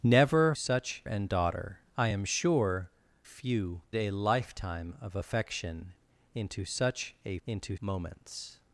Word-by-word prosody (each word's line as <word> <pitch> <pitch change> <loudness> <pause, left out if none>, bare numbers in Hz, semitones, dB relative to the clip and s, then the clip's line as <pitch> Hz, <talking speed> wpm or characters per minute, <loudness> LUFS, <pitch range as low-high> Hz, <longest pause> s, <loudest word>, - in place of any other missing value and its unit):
Never 145 +6 +8
such 125 -2 0
and 100 -2 -3
daughter, 90 +1 0 0.2
I 120 -2 +4
am 100 -2 0
sure, 95 - +3 0.3
few 95 -9 -3
a 110 -2 +1
lifetime 100 -5 -1
of 100 -2 -11
affection 90 -5 -3 0.4
into 100 -3 -5
such 125 +3 0
a 95 -2 -4
into 100 -3 -5
moments." 95 -5 -7
100 Hz, 115 wpm, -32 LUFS, 95-125 Hz, 0.4 s, Never